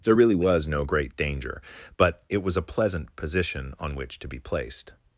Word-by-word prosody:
There 110 0 +7
really 115 -3 +7
was 85 -3 +3
no 75 -2 -1
great 70 -1 -1
danger, 70 -2 -3 0.4
but - - +4
it 100 0 0
was 95 -1 -1
a 95 - +2
pleasant 95 -8 -2
position 75 -5 -2
on 75 -3 -6
which 70 0 -9
to - - -11
be - - -10
placed. - - -6
80 Hz, 195 wpm, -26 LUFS, 70-95 Hz, 0.4 s, There